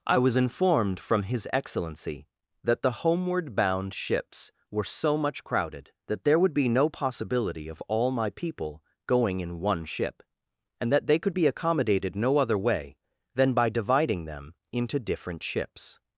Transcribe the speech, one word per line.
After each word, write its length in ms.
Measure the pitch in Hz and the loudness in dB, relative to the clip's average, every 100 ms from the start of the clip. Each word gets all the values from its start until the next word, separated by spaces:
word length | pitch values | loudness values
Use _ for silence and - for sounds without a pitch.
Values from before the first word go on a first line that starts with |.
I 120 | - 185 | 2 4
was 180 | - | 4
informed 640 | 117 127 - 185 143 101 90 | 4 0 2 2 4 2 -2
from 240 | - 107 | 0 0
his 240 | 95 120 - | 2 -4 -2
excellency 720 | 135 - 104 85 78 - 71 - _ _ _ | -2 -2 -4 -4 -6 -8 -8 -14 _ _ _
that 180 | - 120 | -2 0
the 240 | 131 117 | 0 0
homeward 500 | 165 175 180 180 156 | 0 0 0 -2 -2
bound 380 | 101 98 95 95 | 0 0 0 -2
ships 580 | - - 92 - - - _ _ | -6 -2 -2 -2 -12 -12 _ _
were 120 | 104 | -4
so 320 | 98 - 156 | -4 -2 0
much 280 | 151 147 - | 2 -2 -4
crowded 480 | - 117 82 76 - _ - | -2 -2 -2 -8 -16 _ -6
that 160 | 104 | 0
there 160 | 143 156 | 4 4
would 160 | 180 | 4
be 120 | 147 127 | 2 2
no 220 | 117 151 | 4 2
possibility 800 | - 135 - 98 123 101 80 76 | 0 -4 -2 -2 0 0 -4 -8
of 140 | 80 | -10
all 280 | - 110 127 | -4 0 0
my 220 | 127 110 | 0 -2
people 520 | - 170 - 78 76 _ _ | -2 -6 -4 -6 -6 _ _
going 360 | - 123 110 92 | 0 2 2 0
in 200 | 85 85 | -4 -2
one 240 | 95 87 | 0 -2
ship, 380 | 80 - 92 _ - _ _ _ _ _ | -4 -4 -4 _ -20 _ _ _ _ _
and 120 | 117 | 0
that 140 | 143 | 0
they 140 | 123 160 | 2 2
could 160 | 202 | 2
be 100 | 170 | 2
accommodated 720 | 151 - 165 165 110 98 92 | 0 2 -2 0 2 2 0
no 240 | 92 120 147 | -2 2 2
other 180 | 120 104 | 2 0
way 400 | 110 92 69 - _ _ _ | 2 0 -4 -16 _ _ _
than 180 | 123 135 | 0 2
by 160 | 123 117 | 4 2
dividing 540 | 113 104 131 151 92 | 0 2 2 2 -2
them 300 | 78 73 71 _ _ | -4 -10 -12 _ _
into 300 | 120 120 143 | -4 -2 -2
different 420 | 101 85 - 85 | -2 -4 -4 -8
ships. 560 | - - - - - - _ | -4 -4 -4 -8 -10 -12 _